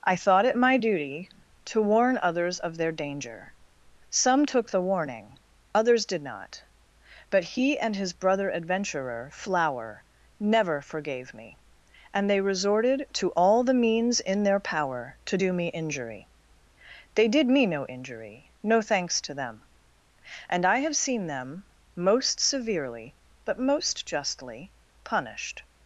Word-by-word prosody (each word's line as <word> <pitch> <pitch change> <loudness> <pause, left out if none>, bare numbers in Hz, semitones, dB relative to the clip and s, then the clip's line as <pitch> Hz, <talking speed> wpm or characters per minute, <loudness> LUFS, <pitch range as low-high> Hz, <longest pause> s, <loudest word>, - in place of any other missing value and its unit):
I 185 - +3
thought 190 +2 +5
it 255 - +3
my 255 +2 +5
duty 180 - -1 0.4
to 220 - 0
warn 230 +5 +4
others 175 0 -1
of 165 -1 -6
their 165 -1 -1
danger: 145 -7 -9 0.6
some 260 +3 +5
took 245 -4 -1
the 190 - +1
warning; 155 - -4 0.4
others 225 0 +5
did 180 -7 -5
not; 135 - -13 0.7
but 195 -2 +3
he 255 +11 0
and 220 -2 -2
his 190 -3 -4
brother 190 +2 +1
adventurer, 155 -9 -4
Flower, 150 - -3 0.3
never 210 -8 +2
forgave 140 -4 -8
me, 110 +1 -19 0.6
and 200 0 0
they 200 -1 +4
resorted 210 +8 +1
to 185 - 0
all 205 +8 +5
the 265 - +3
means 235 -1 +3
in 195 +2 -1
their 200 0 +3
power 135 -9 -4
to 195 - -1
do 190 -1 +1
me 175 -1 -2
injury. 130 - -7 0.9
They 220 +1 +5
did 295 +5 +4
me 265 +1 +5
no 150 - -2
injury, 120 -3 -14
no 225 +1 +3
thanks 195 -6 0
to 145 - -8
them; 125 -6 -8 0.8
and 180 +1 +1
I 240 +7 +4
have 310 0 -2
seen 245 - 0
them 140 +6 -9 0.3
most 195 +9 +2
severely, 150 - -1 0.3
but - - -3
most 280 +6 0
justly, - - -6 0.3
punished. - - -5
190 Hz, 145 wpm, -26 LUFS, 145-225 Hz, 0.9 s, thought